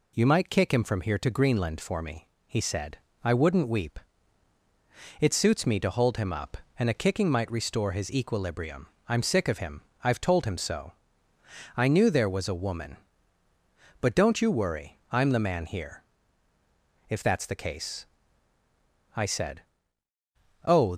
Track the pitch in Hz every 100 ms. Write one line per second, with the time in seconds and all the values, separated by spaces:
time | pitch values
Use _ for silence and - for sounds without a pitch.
0 | _ - 123 165 - - 180 131 - 98
1 | 110 104 135 107 135 113 85 76 - 85
2 | 80 78 _ _ _ 113 - 87 73 -
3 | _ _ 117 120 160 180 127 113 80 -
4 | _ _ _ _ _ _ _ _ _ -
5 | - - 151 - 202 220 127 101 95 123
6 | 123 113 98 78 69 - - - 120 -
7 | 190 196 196 123 113 117 - 117 101 95
8 | 98 135 120 107 92 80 80 69 76 _
9 | - 120 - 185 156 110 82 73 _ _
10 | 123 123 - 180 113 87 - 78 73 _
11 | _ _ _ _ _ - - - 127 160
12 | 233 147 104 95 92 90 95 85 71 -
13 | _ _ _ _ _ _ _ _ - _
14 | 127 139 214 220 226 143 92 78 73 _
15 | _ 120 139 123 104 87 82 95 73 -
16 | _ _ _ _ _ _ _ _ _ _
17 | _ 107 110 92 - - 85 73 - -
18 | - _ _ _ _ _ _ _ _ _
19 | _ - 104 - 80 69 _ _ _ _
20 | _ _ _ _ _ _ - 170 107